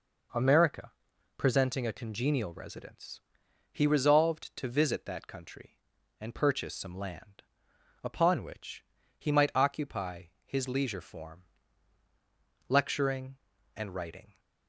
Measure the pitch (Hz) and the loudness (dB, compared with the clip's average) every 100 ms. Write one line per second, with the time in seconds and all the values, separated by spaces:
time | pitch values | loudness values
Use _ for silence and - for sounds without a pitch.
0 | _ _ _ 123 131 151 165 - - _ | _ _ _ 0 6 6 4 0 -16 _
1 | _ _ _ - 135 127 131 139 120 - | _ _ _ 0 2 4 2 0 -4 -4
2 | 113 104 131 143 95 85 - - - - | -8 -2 0 0 -2 -6 -10 -12 -14 -16
3 | - - _ _ _ _ _ - 147 147 | -18 -18 _ _ _ _ _ 0 4 4
4 | 139 147 165 156 - - 127 127 151 104 | 6 6 4 -2 -10 -8 -2 0 0 0
5 | - 87 - 87 85 - - _ _ _ | -4 -8 -10 -14 -14 -16 -18 _ _ _
6 | _ _ 110 - 143 - 80 - 92 90 | _ _ -10 2 2 2 -6 -8 -10 -8
7 | 98 85 - - _ _ _ _ _ _ | -8 -8 -16 -20 _ _ _ _ _ _
8 | 123 - 170 160 82 - - - _ _ | -10 2 2 2 -2 -12 -14 -14 _ _
9 | _ _ 151 147 143 131 135 - 147 110 | _ _ 2 4 4 4 2 2 -4 -4
10 | 90 87 87 _ _ 135 127 131 131 98 | -4 -8 -14 _ _ -4 -2 -2 -2 -4
11 | - 87 80 82 _ _ _ _ _ _ | -10 -12 -12 -14 _ _ _ _ _ _
12 | _ _ _ _ _ _ _ 135 - - | _ _ _ _ _ _ _ 2 2 -2
13 | 139 135 131 135 _ _ _ - 104 90 | -2 -2 -8 -14 _ _ _ -10 -6 -6
14 | 85 - - _ _ _ | -8 -10 -20 _ _ _